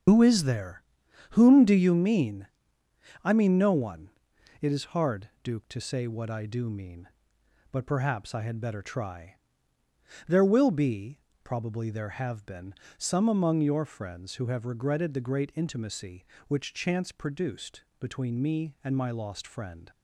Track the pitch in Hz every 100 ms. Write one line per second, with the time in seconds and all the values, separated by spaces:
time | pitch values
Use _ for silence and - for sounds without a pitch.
0 | - 220 233 220 139 113 92 85 _ _
1 | _ _ - - 240 277 208 196 180 170
2 | 185 226 117 101 98 _ _ _ _ _
3 | - - - 220 202 185 202 165 113 82
4 | 95 _ _ _ _ _ 147 143 - 170
5 | 156 101 104 _ - 113 _ 120 - 131
6 | 123 113 113 110 107 120 117 104 92 87
7 | 92 _ _ _ _ _ _ 131 127 143
8 | 139 113 - 117 113 113 117 104 - 135
9 | 101 87 85 _ _ _ _ _ _ _
10 | _ - - 180 196 226 277 147 143 104
11 | 104 147 _ _ - 120 113 110 113 110
12 | 104 - 127 110 104 90 95 - - -
13 | - 180 226 208 170 160 147 147 151 -
14 | 95 87 95 - 120 123 120 117 135 147
15 | 170 135 123 135 143 - 165 123 107 -
16 | 98 90 _ - _ 143 - - 180 180
17 | 180 - 151 143 170 92 - - _ _
18 | 127 - 127 117 147 160 160 - 131 131
19 | 127 117 104 98 - - 98 85 85 _